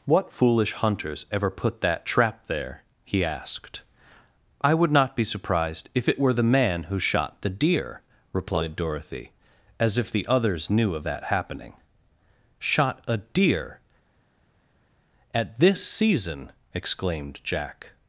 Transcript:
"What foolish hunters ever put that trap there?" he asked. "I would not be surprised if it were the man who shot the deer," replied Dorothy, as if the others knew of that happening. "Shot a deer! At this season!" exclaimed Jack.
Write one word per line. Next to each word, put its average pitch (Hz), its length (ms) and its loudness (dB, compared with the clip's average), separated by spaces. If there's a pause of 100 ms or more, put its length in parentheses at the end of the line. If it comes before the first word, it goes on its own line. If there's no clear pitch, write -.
"What 170 280 2
foolish 117 440 4
hunters 98 560 -2
ever 98 200 0
put - 300 -4
that 87 240 0
trap - 420 0
there?" 69 380 -6 (200)
he 95 200 0
asked. - 580 -8 (800)
"I 147 120 4
would 165 200 2
not 135 240 4
be 113 80 2
surprised 82 680 -2
if 120 140 -2
it - 140 0
were 131 120 4
the 117 200 2
man 92 320 2
who 92 160 -2
shot - 400 -2
the 101 80 -2
deer," 101 540 -2 (300)
replied 82 440 -2
Dorothy, 73 560 -6 (480)
as 113 180 2
if 113 100 -2
the 107 200 -2
others 110 420 0
knew 104 240 2
of 76 120 -6
that 76 280 -4
happening. 69 440 -6 (840)
"Shot - 480 0
a 117 80 2
deer! 110 640 0 (1500)
At 113 240 -4
this 175 260 4
season!" 90 680 0 (240)
exclaimed 78 680 -4
Jack. - 500 -8 (160)